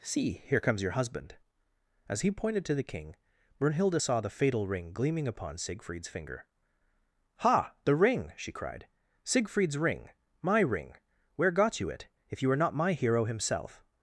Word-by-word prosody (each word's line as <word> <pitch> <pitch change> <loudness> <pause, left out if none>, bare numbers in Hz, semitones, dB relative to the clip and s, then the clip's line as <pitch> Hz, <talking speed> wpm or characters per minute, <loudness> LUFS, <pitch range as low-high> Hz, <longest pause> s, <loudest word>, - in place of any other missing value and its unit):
See, 290 -11 -2
here 140 - +3
comes 115 -6 +1
your 95 +3 -2
husband." 130 -2 -4 0.7
As - - -2
he 195 +4 +3
pointed 205 -2 -2
to 150 - +1
the 135 - -1
King, 75 -8 -11 0.4
Brunhilde 160 +4 +3
saw 125 -5 +2
the 100 -2 -5
fatal 115 -2 +1
Ring 90 -3 -5
gleaming 145 - -1
upon 85 -8 -7
Siegfried's 85 0 -7
finger. - - -11 0.9
"Ha! - - +4
the 140 +1 +4
Ring!" 210 +9 +4
she - - -8
cried. - - -9 0.4
"Siegfried's 205 - +2
Ring! 165 0 -1 0.3
My - - +4
Ring! - - 0 0.4
Where 185 +5 +4
got 205 +5 +3
you - - -2
it, - - -10 0.2
if - - -9
you 130 -1 +3
are 135 +5 +3
not 170 - +3
my 160 +7 +2
hero 115 -6 +2
himself?" 110 -3 -3
140 Hz, 170 wpm, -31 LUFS, 115-185 Hz, 0.9 s, Ha